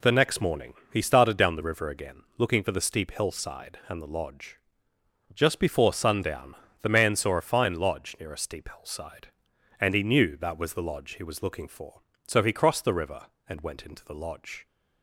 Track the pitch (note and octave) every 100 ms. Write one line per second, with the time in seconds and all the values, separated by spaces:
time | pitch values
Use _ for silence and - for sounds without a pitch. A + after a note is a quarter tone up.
0 | B2 B2 C3+ - F#2 D2+ B1 - _ A#2
1 | - C3 A#2 G2 F#2 D#2+ D#2+ D#2+ D#2 D2
2 | C#2 C2 _ - A#2 A2+ G2+ F#2+ - A2
3 | F#2 - G2+ - - C2+ C2 - - E2+
4 | D2+ D#2+ D2 C#2 - - _ _ _ _
5 | _ _ _ - D3+ - F#3 - A2 -
6 | A#2 G#2 D#2+ C#2 C2 - _ _ G#2+ A2
7 | A2 G#2 G#2 F2 - A#2+ A2+ E2+ F#2+ C#2+
8 | - - D#2 D2 - D#2+ - - - -
9 | D2 - - _ _ _ _ _ G2 G2+
10 | G2+ C#3+ F#2 D2 E2+ D#2+ E2+ - E2+ D2
11 | C#2 - E2+ D#2 F#2+ - D2 - D2 -
12 | _ _ - A2+ G#2+ - D#3 - - F2
13 | D2+ - - _ _ E2 D#2 C#2 - D2+
14 | - D#2 E2 D#2 - - - _ _ _